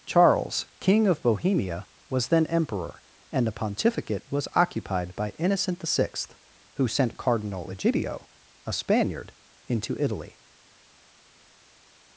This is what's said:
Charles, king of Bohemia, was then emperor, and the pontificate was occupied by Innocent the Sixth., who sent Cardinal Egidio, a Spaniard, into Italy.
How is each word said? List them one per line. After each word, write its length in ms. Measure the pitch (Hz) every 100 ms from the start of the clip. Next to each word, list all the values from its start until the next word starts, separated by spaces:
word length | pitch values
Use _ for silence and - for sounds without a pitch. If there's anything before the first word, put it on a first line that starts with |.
Charles, 600 | - 175 170 101 - - - _
king 280 | - 214 214
of 140 | 165
Bohemia, 680 | 123 104 170 190 95 85 - _ _
was 200 | 131 -
then 180 | 165 156
emperor, 540 | 165 156 98 78 - _ _ _
and 140 | 139
the 60 | 113
pontificate 720 | - 107 101 240 185 - 101 -
was 180 | 143 -
occupied 600 | 170 - - - 92 90
by 160 | - 104 -
Innocent 420 | 175 196 - 175
the 80 | -
Sixth., 480 | - 113 - - - _ _ _
who 120 | - 127
sent 300 | - 120 -
Cardinal 520 | - 113 104 95 -
Egidio, 560 | 98 240 196 - - - _ _ _
a 80 | -
Spaniard, 600 | - - 226 113 76 57 - _ _ -
into 280 | 117 - 127
Italy. 400 | 139 95 78 - _ _ _ _ _ _ _ _ _ _ _ _ _ _ _ _ _